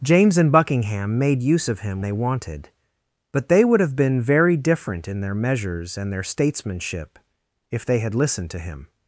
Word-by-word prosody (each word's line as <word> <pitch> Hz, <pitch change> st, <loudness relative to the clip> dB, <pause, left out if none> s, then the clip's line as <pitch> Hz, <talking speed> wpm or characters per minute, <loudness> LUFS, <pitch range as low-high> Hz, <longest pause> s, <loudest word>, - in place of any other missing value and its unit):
James 175 Hz, +6 st, +5 dB
and 165 Hz, -4 st, +5 dB
Buckingham 115 Hz, -9 st, +2 dB
made 140 Hz, -2 st, +1 dB
use 160 Hz, +1 st, +1 dB
of 105 Hz, -5 st, -4 dB
him 95 Hz, -2 st, -6 dB
they 100 Hz, +1 st, -5 dB
wanted. 110 Hz, -, -5 dB, 0.6 s
But 140 Hz, +4 st, -3 dB
they 205 Hz, +7 st, +7 dB
would 230 Hz, -4 st, +4 dB
have 145 Hz, -7 st, -1 dB
been 130 Hz, -3 st, +2 dB
very 165 Hz, +7 st, +4 dB
different 130 Hz, -, -2 dB
in 100 Hz, 0 st, -6 dB
their 100 Hz, 0 st, -5 dB
measures 100 Hz, -7 st, -4 dB
and 100 Hz, 0 st, -6 dB
their 95 Hz, 0 st, -5 dB
statesmanship 95 Hz, -, -5 dB, 0.5 s
if 120 Hz, -2 st, -6 dB
they 125 Hz, -2 st, 0 dB
had 110 Hz, 0 st, -5 dB
listened 120 Hz, -, -1 dB
to 90 Hz, -, -9 dB
him. 80 Hz, -3 st, -13 dB
120 Hz, 185 wpm, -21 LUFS, 100-145 Hz, 0.6 s, they